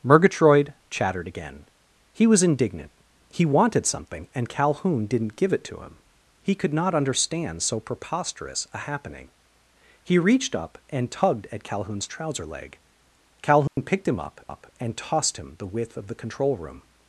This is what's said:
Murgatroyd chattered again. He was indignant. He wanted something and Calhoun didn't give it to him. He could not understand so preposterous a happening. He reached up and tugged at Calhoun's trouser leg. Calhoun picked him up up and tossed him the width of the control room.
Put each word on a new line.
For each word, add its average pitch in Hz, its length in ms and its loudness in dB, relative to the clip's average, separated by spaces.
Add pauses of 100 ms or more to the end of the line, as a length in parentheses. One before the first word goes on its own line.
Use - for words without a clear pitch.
Murgatroyd 147 680 6 (160)
chattered 92 380 -2
again. 73 380 -12 (480)
He 220 120 4
was 220 160 6
indignant. 120 500 0 (380)
He - 160 0
wanted 170 400 4
something - 480 -6
and 120 140 -4
Calhoun 143 600 0
didn't 113 280 -2
give 190 160 0
it - 140 -2
to - 160 -14
him. 78 160 -18 (440)
He 196 140 -2
could 156 180 -2
not 170 220 0
understand 139 680 -2
so 113 180 -2
preposterous - 920 -8
a - 60 -10
happening. 73 520 -10 (680)
He 180 160 2
reached 220 380 4
up 82 240 -8 (100)
and 123 220 -2
tugged 135 400 0
at 104 140 -10
Calhoun's 101 420 -6
trouser 156 400 -8
leg. 71 320 -14 (600)
Calhoun 147 420 4
picked 190 240 -2
him 113 140 -2
up - 260 -14
up - 340 -18
and 113 160 -6
tossed - 400 -2
him 76 220 -14
the 101 80 -10
width 110 300 -6
of 101 100 -12
the 117 80 -10
control 135 420 -4
room. 76 260 -14 (260)